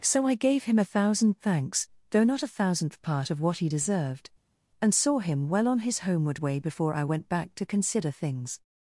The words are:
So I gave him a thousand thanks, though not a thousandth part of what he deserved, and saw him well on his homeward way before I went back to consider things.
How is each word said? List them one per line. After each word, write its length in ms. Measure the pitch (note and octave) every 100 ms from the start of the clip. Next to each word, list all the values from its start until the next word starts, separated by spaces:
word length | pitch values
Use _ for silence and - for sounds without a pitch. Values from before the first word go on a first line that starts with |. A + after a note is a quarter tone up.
So 220 | - C4+
I 80 | C4
gave 280 | A#3+ C4 C#4
him 160 | A#3 A3
a 40 |
thousand 600 | G3 G#3 G3+ G#3 A3 G3
thanks, 480 | G#3+ E3 C#3 - - - _
though 120 | G#3+
not 180 | A3+ C4+
a 60 | C#4+
thousandth 540 | - G3 F3 D#3 -
part 280 | - C#3+ C3+
of 120 | D3+
what 160 | D#3+ E3
he 120 | E3
deserved, 600 | D3+ E3+ G3 C#3 C3 - _ _ _ _ _
and 120 | A3
saw 260 | - C#4+ C#4+
him 280 | F3 C#3 C#3+
well 200 | G3 A#3
on 120 | B3
his 200 | A#3 -
homeward 400 | F#3+ E3+ D3+ C#3
way 240 | D3 C#3
before 340 | D3+ - D#3+
I 80 | D3+
went 260 | C#3+ D#3 -
back 260 | F3 F#3 -
to 100 | F#3+
consider 460 | G3+ F#3+ A3+ D#3
things. 480 | - D3+ B2+ B2 - _ _